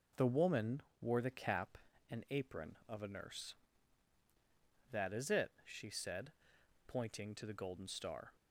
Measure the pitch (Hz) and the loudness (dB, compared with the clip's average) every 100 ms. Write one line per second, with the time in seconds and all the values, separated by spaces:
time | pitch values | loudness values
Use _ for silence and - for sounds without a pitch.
0 | _ - 127 131 180 135 110 139 - _ | _ 4 6 8 6 6 4 -2 -6 _
1 | 117 120 123 - - 92 95 - - - | 2 2 2 -2 0 2 0 -10 -20 -20
2 | _ 117 - 143 131 92 80 98 - 107 | _ -8 -2 -2 -2 -6 -8 -10 -10 -6
3 | 104 98 - - - - _ _ _ _ | -6 -6 -8 -10 -12 -14 _ _ _ _
4 | _ _ _ _ _ _ _ _ _ 110 | _ _ _ _ _ _ _ _ _ 0
5 | 95 107 143 208 104 _ - - 110 - | 0 0 2 4 2 _ -14 -10 -6 -6
6 | 101 90 143 _ - - _ _ - 127 | -4 -4 -6 _ -20 -20 _ _ -4 -2
7 | 113 - 104 104 107 104 95 92 95 - | -2 -4 -8 -6 -8 -4 -6 -4 -8 -6
8 | 95 76 - _ _ | -6 -6 -10 _ _